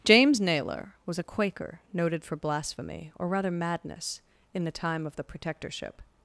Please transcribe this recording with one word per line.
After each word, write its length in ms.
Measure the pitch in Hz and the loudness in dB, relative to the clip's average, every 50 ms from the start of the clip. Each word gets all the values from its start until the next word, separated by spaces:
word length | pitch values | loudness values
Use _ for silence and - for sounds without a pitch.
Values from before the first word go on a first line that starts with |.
| - | 10
James 380 | - 220 233 262 294 285 214 | 10 10 10 10 8 6 4
Naylor 520 | 196 175 165 147 - - - - - 196 - _ _ | 4 2 2 0 0 -2 -6 -6 -8 -14 -18 _ _
was 100 | - 170 | -4 -4
a 60 | 170 175 | -4 -4
Quaker, 580 | - - - 208 196 - - - - - - _ _ | -4 0 0 0 0 0 -6 -12 -12 -12 -16 _ _
noted 320 | - 175 170 170 165 160 - | -2 0 0 0 0 -2 -4
for 120 | - 160 | -6 -8
blasphemy, 760 | 147 - 151 147 151 151 - - - - - - 165 160 156 _ | -4 -2 -2 -2 -2 -4 -6 -10 -10 -10 -10 -10 -12 -14 -16 _
or 120 | - 180 | -6 -4
rather 220 | 175 190 196 190 185 | -2 -2 0 0 -2
madness, 720 | 175 170 170 170 170 165 - - - - - - - - _ _ _ _ _ _ - | -2 -2 -2 -2 -2 -4 -6 -10 -12 -10 -10 -10 -10 -12 _ _ _ _ _ _ -4
in 100 | 185 170 | -4 -4
the 80 | 160 | -4
time 360 | - - - 165 160 160 156 | -4 -4 -4 -2 -2 -2 -4
of 100 | 151 - | -6 -6
the 80 | - 139 | -8 -10
protectorship. 800 | - - 151 - 170 156 _ - - - - - - - - - - _ _ | -10 -12 -8 -8 -8 -8 _ -10 -10 -10 -10 -10 -12 -12 -14 -20 -20 _ _